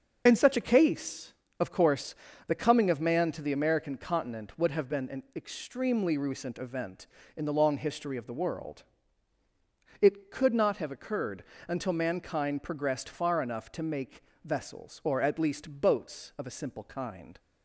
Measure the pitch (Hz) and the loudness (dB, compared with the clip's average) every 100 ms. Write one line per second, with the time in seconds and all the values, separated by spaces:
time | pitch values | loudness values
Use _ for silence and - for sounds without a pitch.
0 | _ _ 240 240 269 262 - 247 311 147 | _ _ 6 8 6 4 4 6 6 2
1 | - - - _ _ _ - - 165 139 | -6 -12 -16 _ _ _ -4 4 4 4
2 | - - - - - 165 226 240 196 143 | -4 -16 -20 -20 -4 0 4 4 4 2
3 | 165 165 165 151 147 139 151 160 151 131 | 2 2 2 -2 -2 0 2 0 -2 -8
4 | - 170 120 113 104 - 165 151 131 143 | -2 -2 -2 -8 -10 -2 0 0 -2 -4
5 | 131 135 - 160 - - - 247 254 233 | -4 -8 -10 -12 -12 -14 -12 -2 0 2
6 | 180 147 139 131 131 110 123 131 101 92 | 2 0 -2 -4 -8 -8 -8 -6 -8 -12
7 | - - - - 147 147 151 147 156 - | -20 -20 -18 -6 -2 2 2 2 -4 -6
8 | 147 127 110 123 175 101 - - _ _ | -8 -8 -8 -4 -2 -4 -8 -14 _ _
9 | _ _ _ _ _ _ _ _ _ - | _ _ _ _ _ _ _ _ _ 4
10 | 202 196 - - 254 226 208 196 156 135 | 4 4 -18 0 2 4 0 0 -6 -8
11 | - 214 120 98 - - - 175 190 165 | -6 -4 -4 -6 -14 -20 -8 -4 -2 -2
12 | 165 175 - 160 143 143 - 143 139 127 | -2 -4 -4 -4 -2 -4 -6 -4 -2 -4
13 | - - 175 170 123 113 - - 160 147 | -8 -4 0 0 -2 -6 -8 -8 -4 -4
14 | 131 - _ _ 151 143 - - 85 - | -6 -12 _ _ -6 -4 -4 -16 -16 -6
15 | 156 131 135 147 160 139 165 143 196 131 | -2 2 0 2 -2 -2 -12 0 2 2
16 | - - - - 127 - 139 - - - | -2 -18 -16 -12 -12 -8 -10 -10 -12 -10
17 | 123 98 123 92 _ _ | -10 -10 -18 -20 _ _